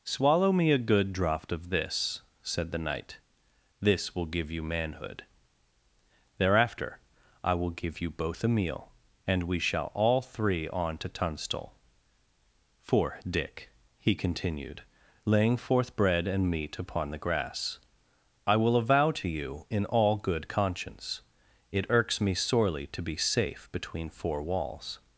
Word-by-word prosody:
"Swallow 160 Hz, +8 st, +4 dB
me 170 Hz, -4 st, +5 dB
a 125 Hz, -6 st, +3 dB
good 100 Hz, -3 st, +4 dB
draught 80 Hz, -4 st, -1 dB
of 85 Hz, 0 st, -5 dB
this," 95 Hz, -, 0 dB, 0.2 s
said 85 Hz, -1 st, -3 dB
the 85 Hz, -, -2 dB
knight. 75 Hz, -2 st, -5 dB, 0.6 s
"This 100 Hz, -3 st, +2 dB
will 90 Hz, -1 st, -2 dB
give 80 Hz, -1 st, -3 dB
you 80 Hz, -1 st, -5 dB
manhood. 80 Hz, -2 st, -5 dB, 1.1 s
Thereafter, 105 Hz, +5 st, +3 dB, 0.4 s
I 90 Hz, -, +3 dB
will 90 Hz, 0 st, -1 dB
give 85 Hz, -1 st, -7 dB
you 85 Hz, -, -2 dB
both 80 Hz, +4 st, -5 dB
a -, -, +4 dB
meal, 105 Hz, -8 st, -1 dB, 0.3 s
and 95 Hz, -2 st, +2 dB
we 90 Hz, 0 st, -1 dB
shall -, -, 0 dB
all 120 Hz, +5 st, +4 dB
three 105 Hz, -10 st, -1 dB
on 85 Hz, -3 st, -2 dB
to -, -, -6 dB
Tunstall. 80 Hz, -4 st, -4 dB, 1.0 s
For, -, -, +1 dB
Dick," -, -, -4 dB, 0.3 s
he -, -, +3 dB
continued, 85 Hz, -5 st, -4 dB, 0.4 s
laying 110 Hz, +3 st, +5 dB
forth 125 Hz, +1 st, 0 dB
bread 90 Hz, -3 st, +3 dB
and 95 Hz, -1 st, +1 dB
meat 80 Hz, -3 st, -4 dB
upon 85 Hz, -5 st, -4 dB
the 75 Hz, -, -6 dB
grass, -, -, -2 dB, 0.7 s
"I 105 Hz, -, +7 dB
will 115 Hz, +2 st, +5 dB
avow 140 Hz, +6 st, +5 dB
to 155 Hz, -11 st, -4 dB
you, 80 Hz, -4 st, -6 dB
in 105 Hz, -2 st, 0 dB
all 110 Hz, -3 st, +4 dB
good 95 Hz, -7 st, -3 dB
conscience, 95 Hz, -3 st, -3 dB, 0.5 s
it 100 Hz, -1 st, +1 dB
irks 115 Hz, -1 st, +4 dB
me 100 Hz, -2 st, +2 dB
sorely 90 Hz, -, +2 dB
to -, -, -8 dB
be -, -, -5 dB
safe -, -, +1 dB
between 80 Hz, 0 st, -6 dB
four 75 Hz, -1 st, -4 dB
walls. 90 Hz, +4 st, -4 dB
95 Hz, 150 wpm, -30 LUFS, 85-110 Hz, 1.1 s, I